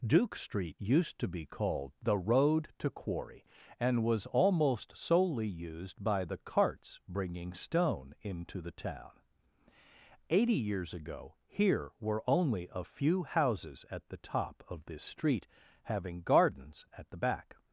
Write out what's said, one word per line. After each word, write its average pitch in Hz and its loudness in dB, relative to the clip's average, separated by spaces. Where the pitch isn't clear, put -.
Duke 190 4
street 90 -4
used 127 2
to 113 0
be 85 -4
called 73 -2
"The 110 2
road 139 2
to 143 -2
Quarry," - -6
and 123 2
was 113 2
almost 151 2
solely 165 2
used 85 -8
by 98 2
the 90 -4
carts - -2
bringing 90 -4
stone 95 -2
into 87 -6
the 82 -6
town. - -10
Eighty 220 4
years 101 0
ago, 76 -8
here 110 2
were 107 -2
only 127 2
a 90 -4
few 165 0
houses 110 0
at 90 -8
the 92 -8
top - -6
of 85 -10
this - -10
street, - 0
having 87 -4
gardens 131 2
at - -14
the - -10
back. - -4